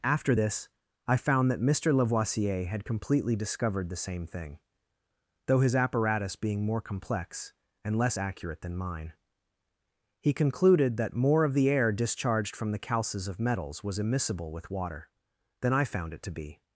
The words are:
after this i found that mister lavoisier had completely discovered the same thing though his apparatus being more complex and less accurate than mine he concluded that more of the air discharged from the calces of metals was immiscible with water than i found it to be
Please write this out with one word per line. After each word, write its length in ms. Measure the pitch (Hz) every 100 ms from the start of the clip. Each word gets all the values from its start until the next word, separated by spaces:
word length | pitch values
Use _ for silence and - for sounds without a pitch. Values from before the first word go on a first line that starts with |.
after 320 | 123 151 -
this 380 | 113 107 - - _ _ _ -
i 100 | 127
found 320 | - 135 127
that 100 | 98
mister 320 | 123 147 165
lavoisier 760 | 135 117 113 107 - 101 92 90
had 180 | 107 -
completely 500 | 110 - 143 113 110
discovered 540 | 107 - 117 98 87
the 60 | 87
same 320 | - 90 82
thing 320 | 90 78 73 _ _ _ _ _ _ _ _ -
though 120 | 131
his 140 | 131
apparatus 640 | 127 127 120 110 107 98 -
being 280 | 110 104
more 180 | 104 110
complex 720 | - 98 - 101 85 - - _ _ _
and 140 | 107 110
less 200 | 120 101
accurate 460 | 98 - 85 78
than 140 | 90 90
mine 360 | 90 82 78 - _ _ _ _ _ _ _ _ _ _
he 140 | 147
concluded 640 | 135 147 - 185 175 131 113
that 160 | 113
more 320 | 123 131 156
of 80 | 156
the 160 | 135 135
air 240 | 143 113
discharged 640 | 104 117 - 131 110 104 -
from 160 | 107
the 80 | 104
calces 480 | - 117 113 101 92
of 100 | 95
metals 460 | 117 110 71 -
was 140 | 101 95
immiscible 520 | 107 135 - 90 80
with 200 | 80 -
water 380 | 95 90 76 - _ _ _ _ _
than 120 | 123
i 120 | 131
found 280 | 143 98 82
it 100 | 78
to 100 | -
be 260 | 78 76 - _